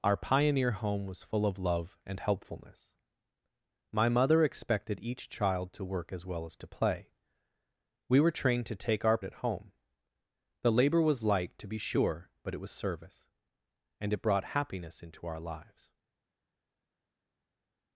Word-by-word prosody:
Our 100 Hz, 0 st, +4 dB
pioneer 135 Hz, -2 st, +3 dB
home 100 Hz, -1 st, -2 dB
was 95 Hz, -2 st, -9 dB
full 105 Hz, -1 st, -1 dB
of 100 Hz, -2 st, 0 dB
love 85 Hz, 0 st, -2 dB
and 95 Hz, 0 st, -6 dB
helpfulness. 100 Hz, -1 st, -5 dB, 1.0 s
My 110 Hz, +2 st, +4 dB
mother 135 Hz, +7 st, +6 dB
expected 105 Hz, -8 st, -1 dB
each 120 Hz, +2 st, -7 dB
child 95 Hz, -3 st, -1 dB
to 95 Hz, -, -7 dB
work 95 Hz, -2 st, -5 dB
as 90 Hz, -1 st, -7 dB
well 85 Hz, -3 st, -5 dB
as 80 Hz, -, -13 dB
to -, -, -14 dB
play. -, -, -1 dB, 1.0 s
We 130 Hz, +2 st, +8 dB
were 165 Hz, +3 st, +6 dB
trained 120 Hz, -5 st, +1 dB
to 110 Hz, -, -5 dB
take 110 Hz, +1 st, -1 dB
our 110 Hz, 0 st, +5 dB
at -, -, -9 dB
home. 105 Hz, -3 st, -2 dB, 0.9 s
The 120 Hz, -2 st, +5 dB
labor 140 Hz, +8 st, +5 dB
was 150 Hz, -7 st, +3 dB
light, 100 Hz, -5 st, +1 dB
to 100 Hz, -, -11 dB
be 110 Hz, +1 st, -4 dB
sure, 85 Hz, -4 st, 0 dB
but -, -, -5 dB
it -, -, -6 dB
was -, -, -8 dB
service, -, -, -6 dB, 0.7 s
and 105 Hz, 0 st, -2 dB
it 105 Hz, -, -1 dB
brought 100 Hz, -4 st, +1 dB
happiness 95 Hz, -, -3 dB
into 85 Hz, 0 st, -13 dB
our 80 Hz, -1 st, -5 dB
lives. 80 Hz, -1 st, -11 dB
105 Hz, 155 wpm, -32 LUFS, 95-120 Hz, 1.0 s, We